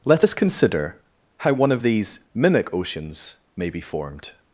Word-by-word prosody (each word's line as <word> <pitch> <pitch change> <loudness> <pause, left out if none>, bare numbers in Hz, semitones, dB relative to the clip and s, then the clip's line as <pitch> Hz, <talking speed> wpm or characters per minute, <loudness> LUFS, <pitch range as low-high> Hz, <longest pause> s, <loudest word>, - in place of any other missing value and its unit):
Let 155 +7 +5
us 215 - +7
consider 185 - +2 0.4
how - - +2
one 135 0 +3
of 125 -1 -4
these 110 -4 0
mimic - - +2
oceans 80 -3 -3 0.2
may 85 -2 -5
be 85 - -9
formed. 75 -3 -10
95 Hz, 160 wpm, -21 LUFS, -, 0.4 s, us